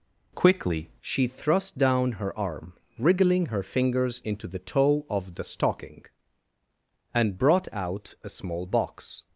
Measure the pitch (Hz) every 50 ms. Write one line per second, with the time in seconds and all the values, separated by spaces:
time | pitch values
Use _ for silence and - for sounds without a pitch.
0 | _ _ _ _ _ _ _ - - 180 190 - - 90 82 80 78 - - _
1 | - - - - 131 123 - - - 151 165 196 190 - - 131 135 131 127 127
2 | 127 127 113 92 104 95 - 107 104 90 78 76 - 85 - _ _ _ _ -
3 | 117 160 190 175 196 180 180 185 175 123 110 101 92 - - 135 127 131 120 127
4 | 127 127 117 - - 110 104 - - 92 87 90 _ - - 143 139 143 147 147
5 | 147 - 104 98 95 95 87 - 90 - - - - 120 101 - - - 76 -
6 | - - _ _ _ _ _ _ _ _ _ _ _ _ _ _ _ _ _ _
7 | _ _ - 117 113 107 95 92 127 143 170 185 180 - - 104 92 87 92 104
8 | _ - - _ - - - - - 90 85 85 90 92 110 117 95 - _ -
9 | - - - - _ _ _